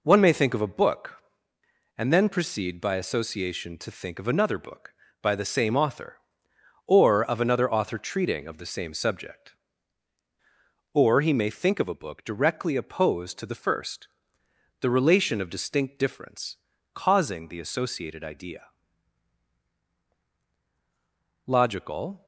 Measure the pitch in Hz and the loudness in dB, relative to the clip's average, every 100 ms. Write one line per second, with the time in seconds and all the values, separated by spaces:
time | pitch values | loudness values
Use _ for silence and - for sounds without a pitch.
0 | 147 202 190 151 135 110 104 - 180 - | 6 8 8 6 2 2 -2 2 2 2
1 | - - _ _ _ _ _ _ _ - | -10 -20 _ _ _ _ _ _ _ -4
2 | 120 170 208 190 160 - 90 87 101 95 | 2 4 4 0 -4 -4 -4 -2 -2 -2
3 | 92 123 113 98 90 87 87 85 - - | -2 -4 -4 -4 -6 -6 -10 -12 -14 -12
4 | 90 85 101 151 208 95 - 71 - _ | -12 -6 -2 0 0 -2 -8 -18 -20 _
5 | _ _ 104 101 101 - 110 131 151 - | _ _ -2 -2 -2 0 0 2 0 -4
6 | - - _ _ _ _ _ _ - 196 | -16 -18 _ _ _ _ _ _ 4 6
7 | 131 104 117 113 120 123 127 110 110 110 | 8 6 2 0 2 2 2 0 -2 -6
8 | - 190 170 80 73 82 87 - 82 78 | -6 -2 -2 -2 -6 -14 -10 -8 -8 -2
9 | 117 98 - - - _ _ _ _ _ | -2 -2 -10 -16 -20 _ _ _ _ _
10 | _ _ _ _ _ _ _ _ _ 151 | _ _ _ _ _ _ _ _ _ 4
11 | 120 127 151 135 107 - 180 202 95 85 | 6 4 4 0 0 -2 -2 0 -4 -4
12 | 78 73 - 107 147 170 175 131 - - | -10 -12 -10 0 0 0 -4 -4 -6 0
13 | 185 87 90 - 104 117 - - - - | 0 0 -6 -12 -10 -6 -4 -4 -6 -16
14 | - _ _ _ _ _ _ _ 127 127 | -20 _ _ _ _ _ _ _ 0 2
15 | 139 190 - 107 90 92 - 143 135 _ | 4 4 2 -4 -4 -8 -4 -4 -4 _
16 | 135 - - - - - _ _ _ - | -4 -4 -20 -14 -16 -16 _ _ _ -2
17 | - 196 135 87 80 85 80 - 123 - | 2 2 2 -6 -8 -10 -8 -4 -4 -6
18 | 82 78 78 73 90 78 - _ _ _ | -10 -8 -12 -10 -12 -14 -18 _ _ _
19 | _ _ _ _ _ _ _ _ _ _ | _ _ _ _ _ _ _ _ _ _
20 | _ _ _ _ _ _ _ _ _ _ | _ _ _ _ _ _ _ _ _ _
21 | _ _ _ _ - 127 123 - - 78 | _ _ _ _ 0 2 2 0 -8 -8
22 | 147 196 | -8 -10